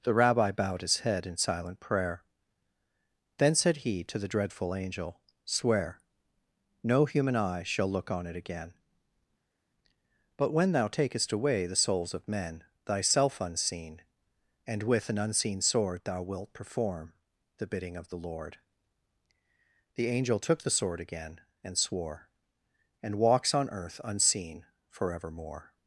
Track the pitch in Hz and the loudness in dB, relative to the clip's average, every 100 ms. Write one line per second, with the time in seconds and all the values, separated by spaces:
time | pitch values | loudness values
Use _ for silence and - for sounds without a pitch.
0 | - 110 120 120 101 98 95 92 90 - | 2 6 6 6 4 2 -2 -2 0 0
1 | 120 95 90 85 - 87 87 92 - 101 | 2 -2 -2 -2 -2 -2 -6 -10 -2 0
2 | 90 85 _ _ _ _ _ _ _ _ | 0 -4 _ _ _ _ _ _ _ _
3 | _ _ _ - 143 156 180 151 123 95 | _ _ _ 2 4 4 2 0 -2 -2
4 | 87 110 98 107 101 - 90 95 95 95 | -4 -6 -2 0 -2 -2 -4 -2 -4 -6
5 | 85 - _ _ - - 123 107 80 - | -8 -10 _ _ -6 0 2 2 0 -8
6 | _ _ _ _ _ _ _ _ 113 127 | _ _ _ _ _ _ _ _ 2 4
7 | 147 147 135 123 98 87 87 - 95 95 | 6 4 2 2 0 -2 -2 0 2 0
8 | - 92 87 85 - 85 82 - _ _ | -2 -4 -4 -8 -8 -8 -10 -16 _ _
9 | _ _ _ _ _ _ _ _ _ _ | _ _ _ _ _ _ _ _ _ _
10 | _ _ _ - 139 156 190 156 107 - | _ _ _ -2 2 4 4 4 2 0
11 | 135 117 - 107 143 110 90 95 - 95 | 0 0 -2 0 2 2 0 2 2 2
12 | 87 85 - 104 87 80 - _ - 101 | 0 -6 -4 -4 -4 -8 -16 _ -4 0
13 | - 139 139 - 90 85 - 87 80 78 | 2 4 4 0 -4 -2 -4 -6 -10 -16
14 | _ _ _ _ _ _ - 107 107 117 | _ _ _ _ _ _ -6 -4 2 2
15 | - 104 107 107 113 95 - 120 101 90 | 2 -2 0 0 -2 0 2 2 0 -2
16 | - 92 90 92 101 - 104 - 110 85 | -4 -6 -4 -6 -8 -14 -8 -2 -2 -2
17 | 80 _ _ _ _ _ 101 95 90 87 | -10 _ _ _ _ _ -6 -6 -6 -10
18 | 82 87 85 80 78 - _ _ _ _ | -10 -8 -8 -8 -10 -14 _ _ _ _
19 | _ _ _ _ _ _ _ _ _ - | _ _ _ _ _ _ _ _ _ -4
20 | 117 123 123 107 - 165 - - 95 85 | 0 0 2 2 2 0 2 0 0 -4
21 | 85 85 80 85 _ _ 92 90 - 92 | -8 -10 -10 -14 _ _ -6 -4 -2 -2
22 | 80 76 _ _ _ _ _ _ _ _ | -6 -10 _ _ _ _ _ _ _ _
23 | 110 104 113 123 - 143 139 101 85 - | -6 2 6 6 4 0 -2 -6 -10 -10
24 | 113 101 - 104 85 78 - _ _ - | -8 2 2 2 -6 -14 -20 _ _ -4
25 | 92 85 82 82 78 73 - _ | -2 -2 -8 -8 -10 -10 -14 _